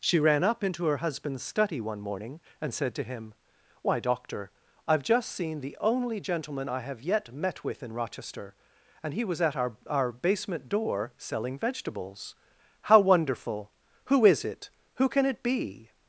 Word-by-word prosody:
She 170 - +4
ran 150 +1 +5
up 230 +2 +2
into 175 -3 -1
her 150 -2 +3
husband's 140 -5 -4
study 205 - 0
one 110 -2 -5
morning, 105 +8 -7 0.2
and 150 -5 -4
said 130 -1 -2
to - - -2
him: 110 -4 -9 0.5
"Why, - - +2
Doctor, 125 -5 -3 0.4
I've 155 -3 +4
just 235 - +3
seen 160 -4 -4
the 135 +2 -8
only 235 0 +1
gentleman 155 -8 -3
I 130 0 -2
have 130 -1 -8
yet 180 - 0
met 170 +8 -4
with - - -5
in 115 -3 -8
Rochester, 120 -1 -7 0.5
and 155 -2 -4
he 235 - -1
was 180 -5 -3
at 160 -3 +3
our 125 -4 -1
our 135 -4 +1
basement 180 - -1
door 200 - -1
selling 130 +2 -4
vegetables. 100 - -5 0.5
How 220 +1 +11
wonderful! 140 - +3 0.3
Who 270 -3 +5
is - - +8
it? - - -7 0.2
Who 265 0 +3
can 275 -1 +3
it 270 - -1
be?" 115 - -2
150 Hz, 175 wpm, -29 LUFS, 125-200 Hz, 0.5 s, How